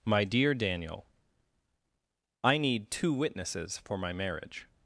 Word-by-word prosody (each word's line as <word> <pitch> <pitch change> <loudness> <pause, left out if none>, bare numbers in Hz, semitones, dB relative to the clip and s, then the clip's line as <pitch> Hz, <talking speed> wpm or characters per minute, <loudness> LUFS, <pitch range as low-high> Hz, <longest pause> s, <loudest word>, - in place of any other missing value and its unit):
My 105 -2 +4
Dear 130 +8 +4
Daniel, 90 -8 -3 1.4
I 130 +4 +7
need 120 -8 0
two 170 -4 +1
witnesses 145 +3 -3
for 100 - -6
my 90 -1 -4
marriage. 95 0 -6
110 Hz, 125 wpm, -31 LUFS, 95-135 Hz, 1.4 s, I